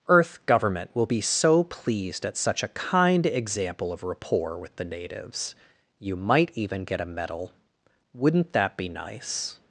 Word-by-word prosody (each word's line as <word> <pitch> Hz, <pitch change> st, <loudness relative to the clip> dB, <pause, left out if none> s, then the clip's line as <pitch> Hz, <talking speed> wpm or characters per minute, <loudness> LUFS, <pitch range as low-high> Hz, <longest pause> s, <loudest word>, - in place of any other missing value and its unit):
Earth 175 Hz, 0 st, +6 dB
Government 105 Hz, -8 st, +3 dB
will 115 Hz, -1 st, +2 dB
be 115 Hz, -1 st, -1 dB
so 160 Hz, +10 st, +5 dB
pleased 105 Hz, -, -4 dB
at -, -, -5 dB
such -, -, +1 dB
a -, -, -3 dB
kind 180 Hz, -1 st, +3 dB
example 100 Hz, -, -2 dB
of 85 Hz, -, -11 dB
rapport 90 Hz, -, -3 dB
with -, -, -13 dB
the 90 Hz, -, -6 dB
natives. 85 Hz, 0 st, -7 dB, 0.4 s
You 95 Hz, -1 st, -5 dB
might 145 Hz, -, +4 dB
even 95 Hz, -4 st, -4 dB
get -, -, -3 dB
a -, -, -4 dB
medal. 85 Hz, +1 st, -7 dB, 0.6 s
Wouldn't 165 Hz, +6 st, +2 dB
that 100 Hz, -, +2 dB
be 95 Hz, -2 st, -5 dB
nice?... 85 Hz, -, -6 dB
105 Hz, 160 wpm, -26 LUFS, -, 0.6 s, Earth